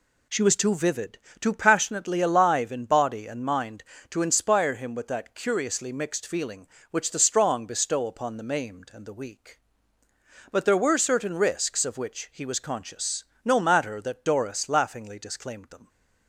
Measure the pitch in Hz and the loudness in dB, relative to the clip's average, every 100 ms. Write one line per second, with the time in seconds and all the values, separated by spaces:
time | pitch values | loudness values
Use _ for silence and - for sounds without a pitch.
0 | _ _ _ - 202 - 208 180 170 123 | _ _ _ 2 4 4 2 2 0 0
1 | 101 - _ - 226 - 214 208 - 202 | -8 -14 _ -4 -2 4 6 6 2 -6
2 | 180 175 175 175 180 147 117 123 120 151 | -4 0 4 6 6 4 0 -6 4 4
3 | 139 113 107 117 131 143 113 107 - - | 4 -2 -10 -6 -2 -2 -2 -10 -20 -20
4 | - 170 170 - - 208 160 120 127 120 | -8 -4 0 0 4 2 2 -2 -6 -8
5 | 117 120 - - 240 220 127 - 127 131 | -6 -6 -8 -8 -4 -2 -2 -6 -6 -6
6 | 151 - - 170 135 98 92 - _ 165 | -6 -8 -6 -6 -6 -10 -18 -20 _ -4
7 | - 160 - 220 202 123 113 120 - 147 | -4 0 2 4 2 2 -4 -6 -2 0
8 | 117 - 123 110 113 143 120 90 - 113 | -2 -6 -8 -8 -6 -6 -6 -14 -20 -18
9 | 104 104 131 104 - - _ _ _ _ | -16 -12 -14 -14 -20 -20 _ _ _ _
10 | _ _ _ - - 196 196 190 262 320 | _ _ _ -20 -4 0 2 4 4 2
11 | - 247 202 170 190 - - - 135 123 | 2 0 -2 0 0 0 -4 -2 -4 -4
12 | 117 - - - 131 127 - 120 - - | -8 -8 -16 -10 -6 -6 -6 -8 -8 -8
13 | - - - _ 233 254 165 175 110 107 | -6 -6 -10 _ 0 2 4 4 2 -6
14 | 123 123 160 147 107 - - 151 131 120 | -8 -4 0 2 0 -4 0 0 0 -6
15 | 107 104 104 - 131 110 92 - - _ | -14 -14 -12 -10 -10 -12 -16 -20 -20 _
16 | _ _ | _ _